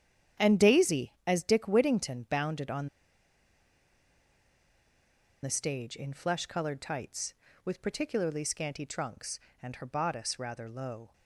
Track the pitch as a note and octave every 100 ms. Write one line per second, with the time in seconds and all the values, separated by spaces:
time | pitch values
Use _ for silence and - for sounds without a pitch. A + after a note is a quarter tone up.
0 | _ _ _ - G#3 G3+ G3+ C#4+ F#4 D3+
1 | A#2+ _ - F3+ - A3 - G#3 D4 A3+
2 | - B2 A#2 C#3+ D3+ D3+ C3+ C3+ C#3+ _
3 | _ _ _ _ _ _ _ _ _ _
4 | _ _ _ _ _ _ _ _ _ _
5 | _ _ _ _ C3+ - D#3+ C3+ A#2 -
6 | C#3 C3+ F3 E3+ - F3 D#3 C#3 - C#3+
7 | - - - _ _ - - F3+ G3+ -
8 | D4+ A3+ E3+ D3+ D3+ - D3+ C#3 C#3+ -
9 | C3+ - - - - _ B2 B2 B2+ D3
10 | E3+ B2 A2 - B2 A#2 A2+ A#2+ C3 A2+
11 | A2+ _